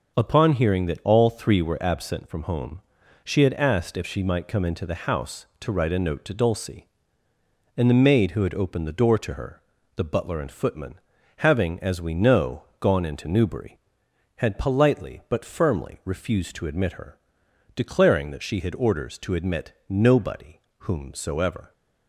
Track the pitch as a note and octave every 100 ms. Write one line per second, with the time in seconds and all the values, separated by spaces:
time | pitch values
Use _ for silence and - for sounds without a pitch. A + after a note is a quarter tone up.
0 | _ - A2+ D3 D#3+ B2+ A#2 F#2 F2+ E2
1 | G2+ A2 A#2 - - G2 D#2+ D#2+ F2+ E2
2 | - D#2+ - E2 D2+ D#2+ A#1+ E2 _ _
3 | _ _ - - C#3 - C#3+ F#2+ - F#2
4 | F2 G#2 F#2 F2+ - G#2 F2 E2+ E2 E2+
5 | - F#2+ A#1+ - - _ - F#2 D#2+ F2+
6 | F2 C#2+ - G2+ A#2+ G#2+ - - _ _
7 | _ _ _ _ _ _ _ - B2 B2
8 | C#3 C#3 F#2 G#2+ F#2+ F#2 F#2+ F2 D#2 D2+
9 | A#2 A2 - C2+ A#1+ - _ _ _ -
10 | E2 G2 - E2 C#2 - C3 D2+ C#2 D2+
11 | _ _ _ _ D#3 C3 E2+ E2+ F#2+ F2
12 | E2+ E2 A#2 A#2 C2+ C2+ _ _ G#2 F#2+
13 | E2 C#2+ D2+ G2+ G#2 C#2 - _ _ _
14 | _ _ _ - A#2 - C#3+ C3 D3 B2+
15 | C#2 C2 _ A#2 - - D#3+ G2+ A1+ -
16 | - F#2 - G#2 F2 - E2 D#2 F#2 -
17 | - _ _ _ _ _ _ - A#2+ -
18 | F#3 E2+ D2 C#2 - G2+ F2 - A#2+ D#2+
19 | B1 - - F2 F#2 E2 - _ _ G2
20 | A#2 B2+ G2 - - _ _ _ - E2
21 | C#2 - - D2+ F2+ - - _ _ _